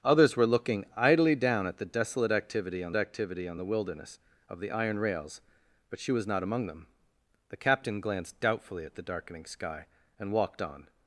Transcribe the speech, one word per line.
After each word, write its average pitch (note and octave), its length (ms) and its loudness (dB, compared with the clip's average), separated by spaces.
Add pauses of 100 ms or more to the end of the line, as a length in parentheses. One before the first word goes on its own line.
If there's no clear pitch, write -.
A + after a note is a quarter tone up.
Others D3 320 8
were A#2 120 6
looking A2+ 380 0 (100)
idly D#3 400 6
down A#2 320 2
at F2 100 -6
the G#2+ 80 -6
desolate A2+ 460 0
activity F#2 520 -2
on E2+ 120 -4
activity F#2 520 -4
on E2+ 100 -8
the F2+ 80 -6
wilderness F#2 540 -4 (300)
of F2 120 -10
the G2 100 -6
iron A2 280 -2
rails; F2 420 -4 (480)
but - 100 -10
she - 120 -4
was A2+ 160 0
not G2 160 -2
among G#2+ 240 -4
them. D#2+ 200 -12 (640)
The - 80 -14
captain B2 440 0
glanced F#2+ 380 -6
doubtfully G2+ 460 -2
at D2+ 100 -16
the F2 80 -12
darkening F2 420 -10
sky, - 420 -10 (320)
and G2+ 120 -6
walked G#2+ 300 -2
on. D2 280 -10 (180)